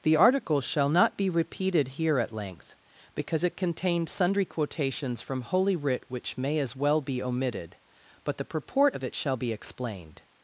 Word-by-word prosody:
The 155 0 +5
article 175 - +5
shall 140 +1 +1
not 170 +4 +4
be 195 -1 +1
repeated 170 -3 +1
here 155 +2 +1
at 120 -3 0
length, 95 - -9 0.4
because 160 +1 -2
it 180 - 0
contained 170 -2 0
sundry 195 +1 +2
quotations 140 -6 -2
from 130 -1 -4
Holy 185 +9 +2
Writ 145 -6 -1
which 125 -1 -6
may 140 +4 0
as 135 -3 -2
well 145 +3 +2
be 130 -2 -3
omitted, 125 -8 -3 0.5
but - - -3
the - - -4
purport 275 - +2
of 130 - -6
it 130 - -4
shall 135 -3 0
be 120 -1 -2
explained. 105 -7 -8
145 Hz, 180 wpm, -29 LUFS, 125-170 Hz, 0.5 s, The